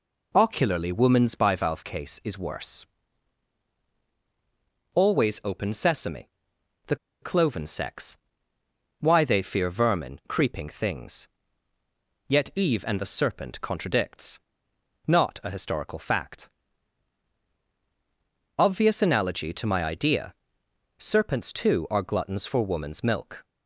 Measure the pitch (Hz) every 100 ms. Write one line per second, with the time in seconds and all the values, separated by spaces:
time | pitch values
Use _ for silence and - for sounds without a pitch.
0 | _ _ _ 196 220 - 120 87 87 90
1 | 127 127 120 - 104 92 85 80 - 87
2 | 71 - 110 95 85 55 - - - _
3 | _ _ _ _ _ _ _ _ _ _
4 | _ _ _ _ _ _ _ _ _ -
5 | 196 175 110 - 104 95 104 107 175 160
6 | - 67 - _ _ _ _ _ - -
7 | _ _ - 180 165 92 73 - 73 -
8 | - - _ _ _ _ _ _ _ _
9 | 151 165 139 101 92 101 90 92 117 92
10 | 65 69 - - 135 - 73 - 107 71
11 | 55 - - _ _ _ _ _ _ _
12 | _ _ _ 139 139 - 185 107 117 101
13 | 98 - 131 - 64 - - 87 95 123
14 | 95 - - - _ _ _ _ _ _
15 | - 170 131 - 98 92 - 80 71 -
16 | - 104 69 - - _ _ _ _ _
17 | _ _ _ _ _ _ _ _ _ _
18 | _ _ _ _ _ - 190 185 220 214
19 | 190 120 92 90 80 85 113 95 80 82
20 | 151 113 - _ _ _ _ _ _ _
21 | - 214 214 123 - - 220 107 - 104
22 | 92 101 82 98 - 127 101 85 73 78
23 | 117 104 - - _ _